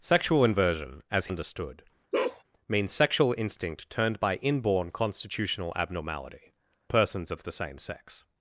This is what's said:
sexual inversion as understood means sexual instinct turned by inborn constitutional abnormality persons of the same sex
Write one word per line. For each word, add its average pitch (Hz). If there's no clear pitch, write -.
sexual 165
inversion 85
as 95
understood 82
means 104
sexual 143
instinct 95
turned 113
by 98
inborn 107
constitutional 101
abnormality 80
persons 101
of -
the 87
same 76
sex -